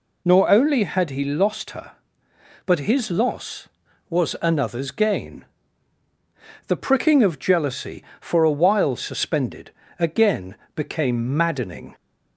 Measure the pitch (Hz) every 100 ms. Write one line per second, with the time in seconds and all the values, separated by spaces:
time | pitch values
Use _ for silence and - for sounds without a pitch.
0 | _ _ 175 180 170 208 294 269 170 185
1 | 165 135 139 147 202 - - - - -
2 | _ _ _ _ _ - - 170 143 262
3 | 220 170 240 - - - - _ _ _
4 | _ 170 160 - 165 160 117 120 135 -
5 | 214 170 78 73 - _ _ _ _ _
6 | _ _ _ _ - - _ 175 - 262
7 | - 294 208 147 - 180 143 - - -
8 | - - - 170 160 143 175 214 156 123
9 | - 123 - 151 120 80 - _ _ -
10 | 165 - 220 120 92 - _ - 147 -
11 | 135 120 120 143 170 131 98 73 64 -
12 | _ _ _